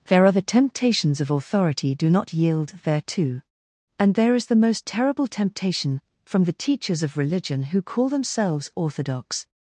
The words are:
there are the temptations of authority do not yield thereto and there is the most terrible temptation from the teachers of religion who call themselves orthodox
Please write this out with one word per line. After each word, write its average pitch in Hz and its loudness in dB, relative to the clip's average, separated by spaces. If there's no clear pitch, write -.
there 185 6
are 196 8
the 190 2
temptations 220 0
of 139 -2
authority 147 0
do 156 0
not 185 2
yield 160 0
thereto 151 -2
and 196 2
there 233 2
is 240 -2
the 240 0
most 220 2
terrible 269 -2
temptation 185 -4
from 190 2
the 170 0
teachers 190 -4
of 143 -6
religion 143 -2
who 170 -2
call 247 -2
themselves 214 -2
orthodox 139 -6